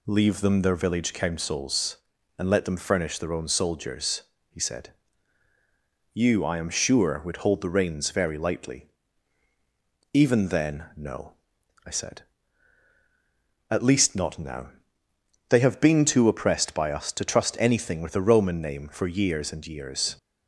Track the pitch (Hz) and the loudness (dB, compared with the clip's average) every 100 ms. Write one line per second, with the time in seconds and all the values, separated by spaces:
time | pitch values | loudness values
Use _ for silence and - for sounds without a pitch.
0 | - 104 104 90 101 98 92 90 92 87 | 0 2 2 2 2 2 2 0 0 -2
1 | 82 - 90 80 - 73 69 - - - | -4 -4 -4 -4 -6 -6 -4 -4 -4 -8
2 | _ _ _ - 90 101 - 92 - 95 | _ _ _ -6 0 0 0 -6 0 -2
3 | 80 - 82 82 80 - 90 82 65 65 | -2 -6 -6 -6 -2 -2 -2 -4 -8 -8
4 | - - _ _ _ - - 60 - _ | -8 -8 _ _ _ -8 -6 -6 -14 _
5 | _ _ _ _ _ _ _ _ _ _ | _ _ _ _ _ _ _ _ _ _
6 | _ 107 123 107 76 85 85 - - 127 | _ 0 2 4 0 -2 -4 -2 2 4
7 | 85 71 85 - 104 95 92 95 90 76 | 2 0 -8 -4 -2 0 0 0 0 -4
8 | - 98 85 76 85 90 - 64 _ _ | -4 -2 -2 -2 -4 -6 -10 -16 _ _
9 | _ _ _ _ _ _ _ _ _ _ | _ _ _ _ _ _ _ _ _ _
10 | _ 143 147 120 95 87 76 73 - 80 | _ 2 4 4 2 0 -2 -6 -14 -14
11 | 71 64 - _ _ _ _ _ - - | -12 -12 -14 _ _ _ _ _ -10 -10
12 | - - _ _ _ _ _ _ _ _ | -10 -16 _ _ _ _ _ _ _ _
13 | _ _ _ _ _ _ _ 110 120 139 | _ _ _ _ _ _ _ 0 4 4
14 | - 95 85 - 71 64 65 _ _ _ | 4 0 -4 -4 -10 -10 -12 _ _ _
15 | _ _ _ _ _ 123 131 - 156 156 | _ _ _ _ _ 6 6 6 6 6
16 | 143 127 113 - 101 82 - - 76 73 | 4 6 4 4 0 0 -2 -2 -2 -4
17 | - - - 120 - - 120 117 - 82 | -6 -6 0 2 0 0 2 2 -2 -6
18 | 82 101 95 113 92 85 78 71 73 - | -4 -2 4 4 4 -2 -4 -6 -10 -6
19 | 92 87 98 78 73 80 80 76 67 67 | -4 0 0 0 -4 -10 -10 -10 -10 -4
20 | - - _ _ | -6 -6 _ _